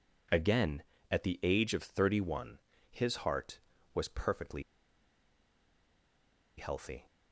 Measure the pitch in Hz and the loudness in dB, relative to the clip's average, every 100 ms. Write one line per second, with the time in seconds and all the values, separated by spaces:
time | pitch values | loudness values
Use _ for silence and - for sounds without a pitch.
0 | _ _ _ 85 82 117 90 73 - _ | _ _ _ 2 4 4 2 -2 -10 _
1 | _ 87 92 90 90 98 110 87 - - | _ 0 0 0 2 2 2 -2 -4 2
2 | 98 104 90 71 60 53 _ _ _ - | 4 4 0 -4 -8 -16 _ _ _ -4
3 | 123 - - 69 - - _ _ _ - | -2 0 -2 -2 -4 -20 _ _ _ -4
4 | - - - 98 - 73 - _ _ _ | -2 -4 -2 -4 -6 -8 -10 _ _ _
5 | _ _ _ _ _ _ _ _ _ _ | _ _ _ _ _ _ _ _ _ _
6 | _ _ _ _ _ - - 69 - 64 | _ _ _ _ _ -14 -8 -8 -8 -14
7 | - _ _ | -16 _ _